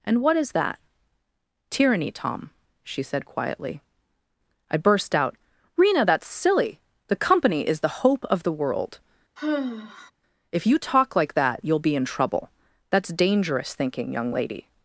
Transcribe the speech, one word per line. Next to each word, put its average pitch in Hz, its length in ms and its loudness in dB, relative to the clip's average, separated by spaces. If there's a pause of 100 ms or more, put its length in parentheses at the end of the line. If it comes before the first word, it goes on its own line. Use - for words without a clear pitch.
"And 226 160 2
what 311 180 2
is 294 160 -2
that?" - 260 -2 (880)
"Tyranny, 226 420 2
Tom," - 380 -8 (340)
she - 200 -8
said 139 200 -4
quietly. - 580 -6 (880)
I 160 60 0
burst 202 360 2
out, 143 220 0 (420)
"Rena, 370 280 4
that's 160 200 4
silly! 262 560 0 (260)
The 202 80 0
Company 196 520 2
is 156 140 0
the - 200 -2
hope 269 240 2
of 180 180 0
the 170 100 -2
world. 135 460 -4 (1500)
If 175 140 -4
you 262 140 2
talk - 360 0
like 160 200 0
that, 131 260 0
you'll 156 180 0
be 151 160 0
in 131 100 0
trouble. - 440 -4 (400)
That's 190 200 0
dangerous 170 680 0
thinking, 131 360 -4
young 120 220 -4
lady. 123 380 -6 (140)